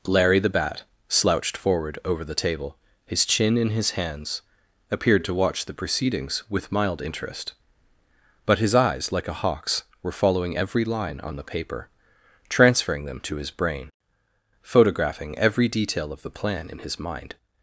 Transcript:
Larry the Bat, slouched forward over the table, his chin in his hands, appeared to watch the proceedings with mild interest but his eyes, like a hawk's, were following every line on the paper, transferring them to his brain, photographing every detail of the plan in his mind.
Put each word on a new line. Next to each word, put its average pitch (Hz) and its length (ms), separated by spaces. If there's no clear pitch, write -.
Larry 95 320
the 98 100
Bat, 82 340
slouched - 480
forward 80 480
over 82 200
the 76 100
table, 73 420
his - 180
chin 110 320
in 117 140
his 110 220
hands, 76 500
appeared 104 360
to 92 80
watch 90 320
the - 100
proceedings 92 760
with 98 220
mild 98 300
interest - 520
but 104 100
his 104 180
eyes, 110 360
like 90 160
a 85 60
hawk's, - 500
were 92 100
following 90 460
every 110 300
line 104 360
on - 140
the 78 80
paper, - 460
transferring 120 560
them 67 160
to - 160
his 73 160
brain, 71 380
photographing 80 760
every 110 300
detail 95 460
of - 100
the - 80
plan 92 400
in - 80
his - 200
mind. 80 360